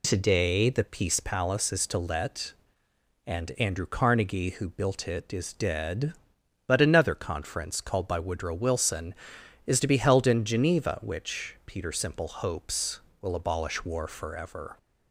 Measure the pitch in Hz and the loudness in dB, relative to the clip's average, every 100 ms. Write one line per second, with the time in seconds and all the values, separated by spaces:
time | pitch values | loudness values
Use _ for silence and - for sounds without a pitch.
0 | - 107 104 90 87 92 117 131 98 - | 2 2 4 4 4 4 4 2 -2 -2
1 | 90 - - 95 90 101 - 95 - 95 | -2 -2 -2 -2 0 -2 -2 -2 -2 -2
2 | 87 80 117 - - - _ _ _ _ | -2 -2 -4 -6 -12 -12 _ _ _ _
3 | _ _ - 87 85 - 104 95 85 - | _ _ -6 -6 -6 -2 -2 0 -4 2
4 | 120 117 98 98 90 - 95 - 101 - | 4 4 2 -2 -4 -4 -8 -2 -4 -4
5 | - 85 - 95 85 - 107 78 78 95 | -6 -6 -6 -8 -8 -4 -2 -2 -2 -2
6 | 147 - _ _ _ _ - 131 147 165 | -4 -6 _ _ _ _ 0 6 8 8
7 | 135 76 - 76 - 85 80 - - 95 | 6 0 -4 -6 -6 -8 -6 -8 -2 -2
8 | 90 85 90 87 87 85 123 123 - 80 | 0 -2 -2 -4 -4 -2 0 2 0 -2
9 | 82 - - - - - - 131 139 139 | -8 -12 -18 -20 -20 -12 -2 0 4 4
10 | 139 131 127 117 104 113 151 175 - - | 6 6 6 2 2 2 4 2 0 -4
11 | 107 82 - - - - - 98 85 - | -6 -6 -6 -8 -10 -14 -12 -8 -6 -4
12 | 90 80 80 - 95 85 - - - - | -4 -4 -6 -4 -4 -4 -6 -4 -4 -6
13 | _ _ 95 87 85 82 78 - 87 82 | _ _ -4 -2 0 0 -2 -4 -4 -6
14 | 78 - 78 82 82 - 73 - _ _ | -6 -8 -8 -8 -10 -10 -12 -14 _ _
15 | _ | _